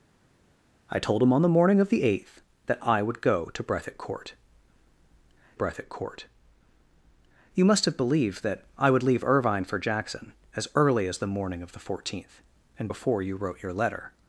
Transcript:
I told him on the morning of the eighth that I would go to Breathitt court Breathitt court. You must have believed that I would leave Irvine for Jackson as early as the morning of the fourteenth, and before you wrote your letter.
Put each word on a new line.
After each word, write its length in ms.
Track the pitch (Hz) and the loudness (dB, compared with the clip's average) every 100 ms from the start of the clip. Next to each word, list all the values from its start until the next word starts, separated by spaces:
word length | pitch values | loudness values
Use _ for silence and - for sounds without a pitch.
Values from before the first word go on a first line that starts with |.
| _ _ _ _ _ _ _ _ _ | _ _ _ _ _ _ _ _ _
I 80 | - | -4
told 220 | - 107 | 0 4
him 120 | 127 | 4
on 100 | 127 | 4
the 60 | 175 | 4
morning 320 | 165 180 202 | 4 4 4
of 80 | 196 | 4
the 140 | 226 | 2
eighth 380 | 120 95 - - _ _ | 2 0 -6 -20 _ _
that 140 | - 120 | -6 -2
I 220 | 120 107 | 2 2
would 180 | 107 117 | 0 0
go 300 | 135 95 82 | 0 0 -2
to 100 | - | -10
Breathitt 360 | - 87 - - | -4 -4 -6 -14
court 340 | - - - - _ _ _ _ _ _ _ _ _ _ _ | -10 -10 -12 -20 _ _ _ _ _ _ _ _ _ _ _
Breathitt 360 | - 95 - - | -6 -6 -6 -14
court. 340 | - 104 - - _ _ _ _ _ _ _ _ _ _ _ _ | -10 -10 -12 -20 _ _ _ _ _ _ _ _ _ _ _ _
You 100 | - | 2
must 200 | 185 208 | 4 4
have 120 | - - | 0 0
believed 460 | 123 156 110 90 | 0 2 0 -2
that 220 | 107 95 - - | -6 -6 -10 0
I 140 | 139 | 2
would 140 | 131 | 4
leave 200 | 127 120 | 4 2
Irvine 400 | 123 135 120 101 | 2 2 2 0
for 140 | 92 98 | -2 -4
Jackson 540 | 113 107 - - 107 - _ - | -2 -2 -4 -12 -14 -20 _ -10
as 120 | 107 | -2
early 320 | - 143 120 90 | 2 2 2 -2
as 120 | 87 | -4
the 80 | 101 | -4
morning 360 | 98 95 87 | -4 -4 -6
of 100 | 87 | -10
the 60 | - | -14
fourteenth, 640 | - 92 - - - - _ _ _ - | -8 -8 -6 -10 -12 -20 _ _ _ -8
and 100 | 107 | -8
before 360 | - - 107 | -4 -2 0
you 140 | 95 95 | -2 -4
wrote 260 | 95 - | -6 -6
your 120 | 95 | -8
letter. 380 | 90 113 95 - _ | -2 -2 -4 -14 _